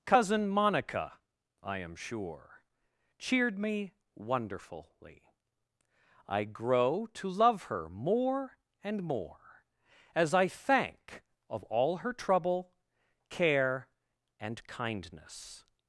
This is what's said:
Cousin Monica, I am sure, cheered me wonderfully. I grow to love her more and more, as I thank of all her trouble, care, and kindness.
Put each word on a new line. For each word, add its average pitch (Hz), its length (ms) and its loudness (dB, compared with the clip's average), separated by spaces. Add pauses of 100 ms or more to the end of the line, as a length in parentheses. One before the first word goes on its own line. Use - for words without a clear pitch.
Cousin 214 440 4
Monica, 190 680 0 (440)
I 98 140 -4
am 85 180 -8
sure, 85 680 -10 (540)
cheered 247 400 0
me 208 340 -4 (240)
wonderfully. 98 1160 -8 (920)
I 104 180 0
grow 123 720 2
to - 140 -8
love 208 360 4
her 85 240 -4
more 247 680 -2 (240)
and 202 200 -4
more, 127 600 -8 (500)
as 160 200 2
I 185 140 6
thank - 760 -2 (260)
of 110 160 -6
all 139 340 0
her 240 140 -4
trouble, 180 600 0 (560)
care, 135 600 2 (500)
and 110 260 -8
kindness. 87 1000 -8 (240)